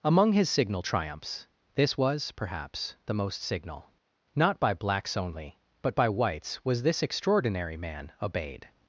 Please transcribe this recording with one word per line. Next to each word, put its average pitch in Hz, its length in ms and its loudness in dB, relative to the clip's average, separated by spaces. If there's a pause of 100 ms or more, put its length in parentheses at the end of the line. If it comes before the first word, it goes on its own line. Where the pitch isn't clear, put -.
Among 185 300 6
his 196 160 6
signal 101 320 0
triumphs - 680 -4 (280)
this 143 220 2
was, 139 340 0
perhaps, 87 640 -8 (120)
the 110 80 -2
most 101 280 -2
signal. 92 440 -6 (480)
Not 170 240 2
by 110 140 2
blacks 98 420 -2
only, 80 420 -6 (240)
but 127 140 -2
by 120 140 4
whites, 98 560 -2
was 123 180 0
this 160 180 2
extraordinary 101 760 0
man 76 340 -8 (100)
obeyed. 82 480 -4 (200)